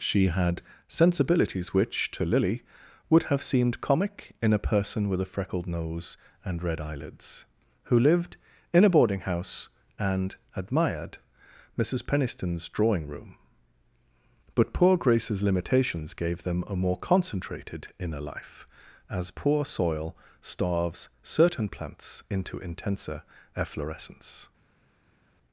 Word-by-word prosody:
She 95 -2 +3
had 85 0 0 0.2
sensibilities 170 - +3
which, 95 +4 +2
to - - -2
Lily, 115 +6 +1 0.4
would 165 +1 +6
have 140 -1 0
seemed 125 -2 +2
comic 195 +9 0
in 110 -2 +4
a 105 -1 +2
person 105 0 +1
with 95 -1 0
a 95 - -3
freckled 95 -2 -4
nose 85 0 -4 0.3
and 85 -2 -5
red 80 -2 -2
eyelids, 75 0 -8 0.4
who 120 - +4
lived 170 +7 +3 0.4
in 175 +3 +9
a 210 - +9
boarding 115 - +5
house 90 0 -2 0.3
and 95 -1 -1 0.2
admired - - -1 0.6
Missus 115 +2 +1
Peniston's 90 - -1
drawing 105 -8 +1
room; 75 -1 -12 1.2
but - - +3
poor 185 +1 +6
Grace's 115 - +2
limitations 95 -4 +1
gave 85 +1 -3
them 90 0 -2
a 100 - -5
more 90 0 0
concentrated 175 - -1
inner 80 -6 -5
life, 75 -1 -11 0.4
as 90 -1 -2
poor 145 +5 +1
soil 80 - 0 0.2
starves 85 -1 -1
certain 160 -10 +3
plants - - -8
into 95 -2 -3
intenser 95 +3 -4 0.3
efflorescence. 80 +1 -6
95 Hz, 120 wpm, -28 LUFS, 85-125 Hz, 1.2 s, in